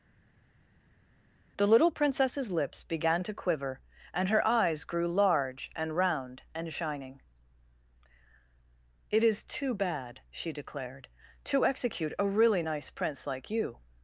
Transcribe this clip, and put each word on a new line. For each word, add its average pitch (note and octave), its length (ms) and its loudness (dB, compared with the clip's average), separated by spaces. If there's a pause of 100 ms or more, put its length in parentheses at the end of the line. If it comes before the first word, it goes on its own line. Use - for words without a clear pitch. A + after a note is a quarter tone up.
(1600)
The G3+ 100 4
little B3 220 8
Princess's C4+ 600 0
lips D#3 320 0
began E3 400 0
to G#3 100 -6
quiver, C#3 460 -2 (340)
and F#3 140 0
her G#3+ 180 2
eyes G3 380 2
grew E3+ 240 -2
large E3 640 0
and D#3+ 220 -4
round C#3+ 480 -2 (100)
and E3 200 -6
shining.' C#3 480 -6 (1900)
It G#3+ 140 4
is A3 220 4
too C4 280 -4
bad," D3+ 460 -4 (100)
she - 220 -6
declared,'' C3+ 560 -8 (380)
to C4+ 180 2
execute A#3+ 560 0
a G3+ 80 2
really G3+ 340 4
nice D#3 300 -4
Prince D#3 340 -6
like C3+ 260 -6
you F#3 280 -2 (240)